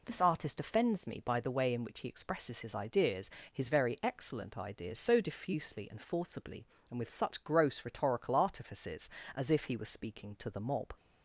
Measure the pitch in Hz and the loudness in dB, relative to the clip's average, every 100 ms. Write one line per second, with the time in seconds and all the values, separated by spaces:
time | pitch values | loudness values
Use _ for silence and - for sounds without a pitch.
0 | - - 180 160 151 - - 220 240 208 | 2 4 4 4 -2 -2 0 2 4 2
1 | - 110 - 120 131 131 131 120 117 - | 0 -2 -2 0 0 0 0 0 -4 -8
2 | 123 - - 170 - 117 113 104 104 202 | -8 -4 -4 -2 -4 -4 -6 -6 0 2
3 | 151 92 - - - - 120 147 123 - | 2 2 -4 -6 -12 -4 2 4 2 0
4 | 240 - - 123 95 - 98 104 90 113 | -4 0 -2 0 -8 -8 -10 -8 -2 2
5 | - 240 170 - - 156 - - 101 113 | 4 4 2 -6 -6 -4 -4 -8 -10 -14
6 | - 170 175 - - - - _ _ 120 | -4 -2 0 0 -2 -14 -16 _ _ -4
7 | 113 - 170 - - 160 151 - 123 - | 4 4 4 -2 2 4 4 2 -8 0
8 | 139 120 - 131 196 - - 101 - 80 | 0 0 2 4 4 0 -8 -6 -6 -6
9 | - - - - 135 151 - 117 107 - | -8 -10 -12 -4 2 2 2 -2 0 0
10 | 113 - 104 104 117 101 113 131 - - | -2 -8 -14 -8 -8 -6 -4 -4 -4 -14
11 | _ _ | _ _